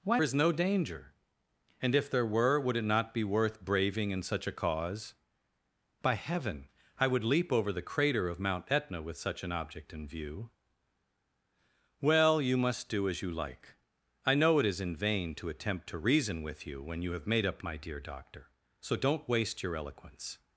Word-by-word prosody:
Why 230 +5 +3
is 145 -3 +2
no 155 +4 +5
danger, 165 - -1 0.7
and 130 +1 +2
if 145 0 +3
there 125 -3 +2
were, 120 +7 +4
would 125 -3 0
it 115 - 0
not 110 +2 +1
be 115 - 0
worth 110 +1 +1
braving 100 +2 +1
in 95 -1 -3
such - - -3
a - - -7
cause? 90 +7 -3 0.9
By - - +3
Heaven! 110 - -4 0.3
I 135 - +5
would 130 -3 +1
leap 145 +6 +2
over 110 -4 +3
the 90 -3 -6
crater 145 -10 +2
of 85 +2 -5
Mount 95 -3 -2
Etna 140 - 0
with 85 +1 -8
such - - -5
an 85 - -4
object 80 -2 -7
in 75 -1 -9
view." 80 +9 -9 1.5
Well, 155 +1 +6
you 130 -1 +2
must 125 -2 0
do 100 -3 0
as 90 0 -3
you 90 - -3
like 75 -7 -8 0.5
I 135 - +7
know 155 +1 +6
it 125 - +4
is 100 -1 -1
in 90 -4 -4
vain 100 -7 -1
to - - -7
attempt - - -5
to - - -6
reason 110 - +2
with 75 -1 -9
you 70 -2 -9
when 85 +3 -6
you 90 -1 -3
have 90 0 -7
made 110 -3 +3
up 95 - -4
my 80 - -5
dear 75 -1 -9
doctor, 70 - -14 0.3
so - - -1
don't 145 +2 0
waste 115 -2 0
your 90 -3 -3
eloquence. 75 -3 -9
105 Hz, 195 wpm, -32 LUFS, 85-135 Hz, 1.5 s, I